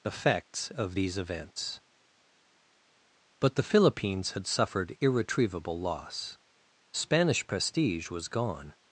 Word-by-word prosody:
Effects - - 0
of 90 +1 -5
These 95 0 -1
Events. 85 -5 -6 1.6
But 135 -1 +3
the - - +2
Philippines 110 - +4
had 100 -2 -7
suffered - - 0
irretrievable 110 - +1
loss. 90 -1 -5 0.5
Spanish 155 0 +3
prestige 115 - 0
was 85 -1 -6
gone. 80 -12 -4
95 Hz, 100 wpm, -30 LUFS, 85-130 Hz, 1.6 s, Philippines